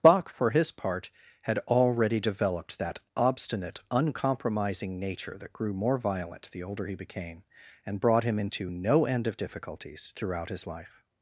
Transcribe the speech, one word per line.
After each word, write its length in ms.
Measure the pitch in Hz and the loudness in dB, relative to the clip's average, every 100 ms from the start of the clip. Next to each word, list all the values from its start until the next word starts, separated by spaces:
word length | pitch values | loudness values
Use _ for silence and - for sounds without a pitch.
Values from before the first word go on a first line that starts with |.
Bach, 280 | 165 185 - | 10 8 0
for 200 | - 117 | 0 2
his 220 | 131 165 | 4 2
part, 400 | - 98 90 - _ - _ | -2 -4 -4 -6 _ -20 _
had 160 | - 107 | -4 -4
already 600 | - 123 123 117 110 113 | 2 4 6 4 2 2
developed 600 | 107 98 101 87 - - | 0 0 0 0 -8 -6
that 200 | 87 - _ | -6 -6 _
obstinate, 680 | - 123 127 - 104 87 - _ | 0 2 2 -4 -4 -6 -10 _
uncompromising 1080 | 120 156 - 135 127 120 107 101 98 98 92 | 0 0 0 -2 0 -2 -2 -2 -2 -4 -6
nature 380 | 98 90 - 95 | -6 -6 -10 -12
that 160 | 98 | -16
grew 200 | - 110 | -6 -4
more 240 | 95 113 131 | 0 0 0
violent 520 | 113 95 85 - - | 0 -2 -6 -10 -12
the 120 | 90 | -10
older 240 | 90 104 95 | -8 -6 -6
he 80 | |
became 480 | 92 92 101 85 82 _ - - - | -8 -8 -10 -10 -12 _ -20 -20 -14
and 140 | - 101 | -8 2
brought 240 | 120 113 | 4 4
him 160 | 117 107 | 4 0
into 320 | 101 - 92 | -2 -4 -6
no 380 | 87 98 151 131 | -2 4 4 4
end 200 | 123 113 | 0 -2
of 100 | - | -4
difficulties 760 | 92 - - 78 - 78 - - | -8 -8 -10 -12 -12 -10 -10 -6
throughout 340 | 101 87 82 | -4 -4 -4
his 160 | 90 - | -6 -8
life. 380 | 82 82 _ _ _ | -10 -14 _ _ _